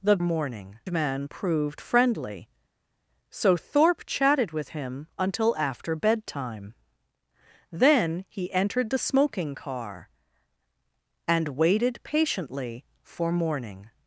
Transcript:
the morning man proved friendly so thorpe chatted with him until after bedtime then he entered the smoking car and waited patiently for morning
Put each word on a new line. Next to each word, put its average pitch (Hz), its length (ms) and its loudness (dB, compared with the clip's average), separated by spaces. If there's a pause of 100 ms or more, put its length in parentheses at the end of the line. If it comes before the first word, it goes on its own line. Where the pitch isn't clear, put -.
the 202 180 4
morning 123 680 -2
man 143 380 0
proved 151 540 -2
friendly 175 680 0 (800)
so - 260 2
thorpe 320 520 2
chatted 277 460 2
with 156 180 -4
him 135 380 -6 (100)
until 220 380 0
after 156 400 -2
bedtime 135 800 -2 (960)
then 185 560 4
he 180 240 -6
entered 208 380 0
the 269 80 0
smoking 196 580 0
car 117 520 -8 (1160)
and 160 300 0
waited 208 480 2
patiently 139 800 -4 (180)
for 170 300 -4
morning 127 580 -4 (160)